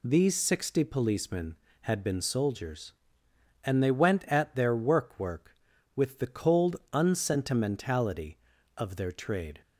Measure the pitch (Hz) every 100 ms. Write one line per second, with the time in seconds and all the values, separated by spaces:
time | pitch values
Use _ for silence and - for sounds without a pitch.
0 | 123 156 190 180 - 185 - - 151 135
1 | 113 101 - 95 80 82 _ _ - 107
2 | 98 92 - 123 143 120 82 78 - _
3 | _ _ _ _ _ _ - 131 135 131
4 | 175 196 - 147 151 131 120 117 117 160
5 | - - 95 85 - _ _ _ _ -
6 | 135 - 123 - 165 170 180 180 _ 139
7 | 175 180 - 143 131 123 104 101 - 127
8 | 113 87 78 - _ _ _ - 107 92
9 | 92 - - 98 80 73 _